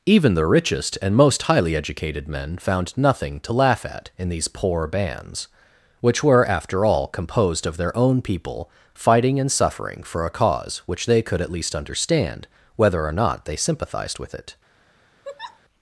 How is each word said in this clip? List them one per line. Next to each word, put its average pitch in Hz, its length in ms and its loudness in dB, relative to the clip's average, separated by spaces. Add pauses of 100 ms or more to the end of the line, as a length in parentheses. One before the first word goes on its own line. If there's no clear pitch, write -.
Even 175 260 6
the 80 140 2
richest 107 520 0
and 98 160 0
most 139 280 4
highly 92 320 2
educated 73 520 -6
men 76 300 -6
found 90 420 -2
nothing 101 440 0
to - 120 -6
laugh 127 320 2
at - 320 -12
in 90 120 -4
these 82 180 -4
poor 85 400 -2
bands 76 640 -6 (520)
which 120 220 2
were 127 240 6
after 95 380 0
all 76 240 2
composed 87 580 0
of 80 100 -6
their 85 200 -4
own 127 240 4
people 76 500 -6 (220)
fighting 123 480 2
and 135 100 -2
suffering 50 500 -2
for 82 240 -4
a 80 60 -4
cause 73 560 0
which - 200 -4
they 113 140 4
could 85 200 -2
at 85 100 -4
least 85 240 -6
understand, 76 720 -2 (300)
whether 90 280 4
or 76 60 -4
not 87 360 -2
they 76 100 -6
sympathized - 600 -4
with - 160 -12
it. - 220 -16 (1300)